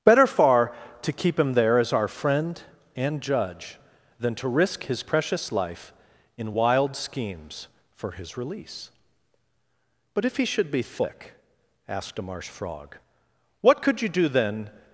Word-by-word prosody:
Better 255 +5 +10
far 120 - +5 0.3
to 155 - -1
keep 170 +3 -1
him 140 -5 +3
there 120 -1 +5
as 120 -1 +2
our 105 - +3
friend 150 - -1 0.3
and 140 +3 -2
judge 90 -11 -3 0.4
than 120 -1 -2
to 130 +2 -5
risk 175 +9 +1
his 125 -4 -4
precious 155 +3 -1
life 85 -3 -4 0.4
in 110 -2 -7
wild 125 +5 +3
schemes 105 - -7 0.3
for - - -8
his 90 +2 -13
release.'' 135 - -9 1.2
But 205 - -1
if 255 - -1
he 265 - +2
should 405 - 0
be - - 0
thick?" - - -6 0.5
asked - - -7
a - - -5
marsh - - -9
frog. - - -11 0.6
What 285 0 +7
could 275 -2 +1
you 220 - 0
do 175 -2 +2
then 110 -5 0
135 Hz, 155 wpm, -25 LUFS, 115-170 Hz, 1.2 s, Better